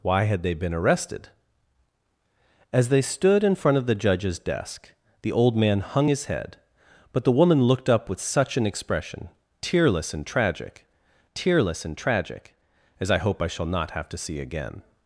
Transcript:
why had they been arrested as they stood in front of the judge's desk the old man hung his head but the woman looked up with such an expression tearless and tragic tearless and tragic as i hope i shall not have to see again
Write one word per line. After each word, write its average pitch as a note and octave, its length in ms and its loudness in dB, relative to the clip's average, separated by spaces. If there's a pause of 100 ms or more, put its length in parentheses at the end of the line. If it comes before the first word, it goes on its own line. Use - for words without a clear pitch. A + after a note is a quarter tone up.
why F#2+ 220 2
had G#2 200 0
they F2 120 -2
been E2+ 180 -4
arrested G#2 560 -2 (1400)
as B2 160 2
they C3+ 140 4
stood G3+ 400 2
in G3 120 4
front C#3 220 2
of B2+ 80 0
the A#2+ 100 2
judge's F#2+ 440 0
desk - 520 -8 (300)
the A2 100 -4
old A#2+ 240 4
man G#2+ 260 4
hung C#3+ 280 0
his C#3+ 180 -2
head - 300 -8 (560)
but B2+ 120 -2
the B2 120 4
woman D#3 280 6
looked B2+ 260 2
up A2+ 180 2
with F#2+ 140 -6
such - 340 -2
an A#2 100 0
expression - 600 -6 (320)
tearless C3 540 0
and D2+ 120 -8
tragic F2 600 -4 (480)
tearless C3+ 520 0
and D#2 120 -8
tragic - 580 -6 (460)
as F#2+ 100 -4
i F2+ 80 4
hope G2 240 -2
i E2 60 -2
shall - 180 -6
not E2+ 260 -4
have D2+ 180 -8
to E2 80 -10
see D2+ 200 -10
again C#2 440 -10 (220)